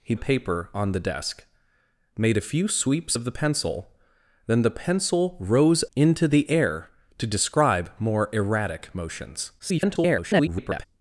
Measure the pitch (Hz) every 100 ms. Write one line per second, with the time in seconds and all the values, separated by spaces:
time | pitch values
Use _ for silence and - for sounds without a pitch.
0 | - 113 - 135 - 85 85 101 101 92
1 | 92 69 - - _ _ _ _ _ _
2 | _ - 113 104 - 151 208 - 131 151
3 | - 120 120 - 151 147 - 85 - _
4 | _ _ _ _ - 117 113 - - 185
5 | 190 175 180 180 92 123 156 165 - -
6 | 151 160 160 147 143 160 110 78 - _
7 | _ - 117 104 - 151 143 92 85 -
8 | 110 107 107 110 101 110 101 80 - 92
9 | 82 - 58 - - _ - 165 196 180
10 | 175 113 87 196 143 82 - - - _